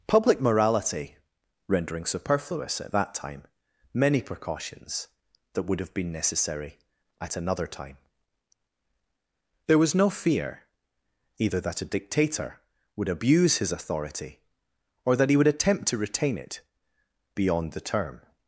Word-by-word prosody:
Public 220 -9 +5
morality 110 - +2 0.5
rendering 85 -3 -1
superfluous 145 +12 -1
at - - -12
that - - 0
time 70 +1 -8 0.5
many 140 +2 +3
precautions - - -7 0.5
that - - -2
would 95 -2 -2
have 95 -4 -8
been 90 -3 -4
necessary 75 -2 -1 0.4
at - - -5
another 90 +1 -2
time, 70 -1 -13 1.7
there 155 - +7
was 160 +2 +4
no 195 +2 +6
fear 170 -5 -1 0.7
either 100 -4 0
that - - -4
a - - -5
dictator 150 +9 -1 0.4
would 105 -2 -3
abuse 150 - +5
his 100 -6 -1
authority 75 -1 -6 0.7
or 125 0 +5
that 135 +1 +3
he 145 - +7
would 145 +1 +6
attempt 175 +7 +3
to 120 - +3
retain 105 +3 -1
it - - -10 0.7
beyond 85 -6 0
the - - -7
term. - - -4
110 Hz, 130 wpm, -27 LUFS, 85-145 Hz, 1.7 s, there